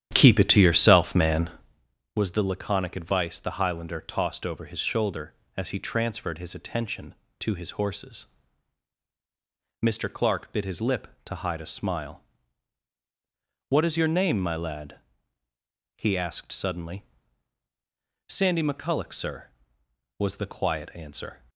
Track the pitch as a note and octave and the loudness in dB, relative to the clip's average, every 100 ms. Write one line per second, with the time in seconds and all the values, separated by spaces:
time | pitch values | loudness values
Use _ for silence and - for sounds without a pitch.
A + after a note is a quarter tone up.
0 | _ - C3 G#2 - G#2+ F2+ - - F#2 | _ 8 8 8 6 8 8 8 8 8
1 | E2+ F2+ D#2+ D#2 E2+ - - _ _ _ | 6 2 4 2 -2 -6 -20 _ _ _
2 | _ - G2 G#2+ G2 F#2 - G2 F2+ F#2+ | _ -2 0 0 0 -2 0 0 0 -6
3 | E2 F#2+ E2+ - F2+ - F#2 E2+ E2 E2 | -2 0 0 -6 -8 -2 -2 -2 -6 -8
4 | - - F2 - F2+ D#2+ D#2 E2+ - A2+ | -6 -2 -2 -2 -6 -6 -8 -6 -2 0
5 | G#2+ D#2+ D2+ _ _ - F#2 G2 - A#2 | -2 -4 -12 _ _ -8 -6 -6 -4 -2
6 | A#2 - F2 D#2+ F2 F2 - A#2 A2+ - | -2 -4 -8 -8 -8 -10 -6 -4 -4 -8
7 | D2+ - _ _ - F2+ E2+ - G2+ F#2+ | -12 -18 _ _ -4 -4 -6 -4 -4 -4
8 | - - - _ _ _ _ _ _ _ | -10 -14 -14 _ _ _ _ _ _ _
9 | _ _ _ _ _ _ _ _ A2+ A2 | _ _ _ _ _ _ _ _ -2 0
10 | G2+ - A#2 F#2+ - A2 F#2+ E2+ A#2 B2+ | -6 0 0 0 -4 -6 -4 -4 -2 -2
11 | - _ - E2+ F#2 D#2+ D#2 - G2 E2+ | -6 _ -12 -6 -4 -4 -6 -4 -2 -4
12 | C#2+ - _ _ _ _ _ _ _ _ | -6 -14 _ _ _ _ _ _ _ _
13 | _ _ _ _ _ _ _ C#3+ E3 D#3 | _ _ _ _ _ _ _ 2 2 0
14 | D#3+ E3+ F#3+ A2 F2+ E2 E2 D2+ D2 - | 2 2 0 0 0 -2 -4 -6 -10 -18
15 | _ _ _ _ _ _ _ _ _ _ | _ _ _ _ _ _ _ _ _ _
16 | A2 F#2 F2 - - - F#2+ E2+ E2 F#2 | -2 0 -2 -6 -8 -4 -4 -4 -8 -10
17 | _ _ _ _ _ _ _ _ _ _ | _ _ _ _ _ _ _ _ _ _
18 | _ _ - - F#3+ E3+ D3+ C#3 E3 C#3 | _ _ -8 0 0 2 -2 -2 -2 -2
19 | E2+ - E2 C#2 - _ _ _ _ _ | -4 -6 -6 -8 -16 _ _ _ _ _
20 | _ _ G2+ - G2 - F#2 D#2+ D2 E2+ | _ _ -4 -2 -8 -2 -2 -2 -6 -12
21 | D2+ - D#2+ - _ | -10 -10 -10 -14 _